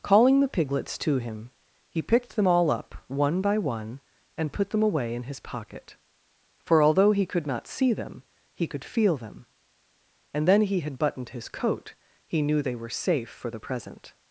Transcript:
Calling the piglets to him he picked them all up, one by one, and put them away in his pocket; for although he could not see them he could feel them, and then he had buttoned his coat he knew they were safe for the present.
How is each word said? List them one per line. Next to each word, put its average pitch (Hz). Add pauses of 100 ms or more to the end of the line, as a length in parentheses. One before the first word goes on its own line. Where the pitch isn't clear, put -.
Calling 247
the 277
piglets 143
to 143
him 117 (420)
he 160
picked -
them 196
all 175
up, - (120)
one 143
by 202
one, 120 (380)
and 156
put -
them 214
away 151
in 120
his 131
pocket; - (600)
for 160
although 160
he 196
could 165
not 131
see 262
them 127 (300)
he 170
could -
feel 202
them, 113 (840)
and 151
then 202
he 196
had 139
buttoned 139
his 120
coat - (300)
he 156
knew 147
they 123
were 117
safe 139
for -
the 113
present. - (180)